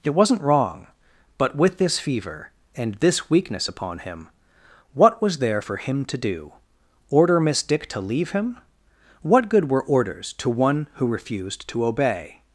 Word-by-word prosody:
It 145 - 0
wasn't 210 - +4
wrong, 140 - +1 0.5
but - - 0
with 185 +5 +3
this 180 -2 +1
fever 125 -9 -6 0.2
and 115 -4 -5
this 170 - +1
weakness 175 +3 +1
upon 90 -2 -9
him, 85 -4 -13 0.7
what 225 - +6
was 205 -7 0
there 110 -5 -1
for 100 -1 -7
him 135 +5 -4
to 140 - -6
do? 90 - -6 0.6
Order 170 +4 +5
Miss 155 -3 +2
Dick 150 0 -2
to - - -6
leave 120 - -3
him 235 +5 -3 0.6
what 250 -2 +4
good 205 -8 +3
were 135 0 +1
orders 130 -4 -1
to - - -5
one 135 +5 +1
who 130 - -2
refused 105 -4 -6
to 115 0 -3
obey? 115 -1 -2
140 Hz, 165 wpm, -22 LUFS, 110-175 Hz, 0.7 s, what